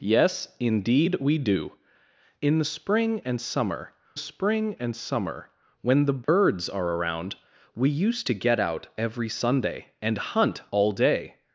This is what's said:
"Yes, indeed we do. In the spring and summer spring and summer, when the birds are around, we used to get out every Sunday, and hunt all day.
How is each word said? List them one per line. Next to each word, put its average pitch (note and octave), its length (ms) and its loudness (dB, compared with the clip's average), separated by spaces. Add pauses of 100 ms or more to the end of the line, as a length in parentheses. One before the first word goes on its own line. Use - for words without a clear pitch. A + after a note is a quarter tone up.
"Yes, A#2+ 560 2
indeed B2 600 2
we D3 180 2
do. G2 360 0 (680)
In D3 160 2
the D#3 80 2
spring A3 580 -2
and B2 160 -2
summer F#2 540 -4 (240)
spring G#3+ 600 -2
and A#2+ 160 -4
summer, F2 560 -4 (320)
when C#3 240 4
the C#3 80 0
birds C#3 540 0
are F#2 220 -2
around, E2+ 440 -2 (400)
we B2+ 160 2
used G3 380 -2
to G2+ 160 -2
get A#2 160 4
out E2 260 -2 (100)
every A2+ 320 -2
Sunday, A2 600 0 (120)
and A2 180 0
hunt F#3 520 0
all G#2 220 4
day. A2+ 440 0 (200)